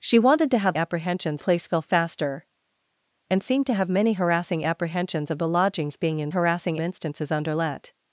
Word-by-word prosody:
She 235 - +6
wanted 285 +6 +6
to 250 - +4
have 195 -4 +2
apprehensions 165 -1 -2
place 175 -3 +1
fill 165 -2 0
faster, 160 -3 -1 0.8
and 190 +1 +2
seemed 260 +5 +1
to 250 - +2
have 190 -3 0
many 200 +5 +3
harassing 175 -3 0
apprehensions 165 -1 -2
of 160 - -3
the 165 -1 -1
lodgings 175 -4 +1
being 160 -2 -1
in 150 -1 -4
harassing 170 -1 0
instances 160 -3 -5
underlet. 155 0 -2
170 Hz, 170 wpm, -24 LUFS, 160-185 Hz, 0.8 s, She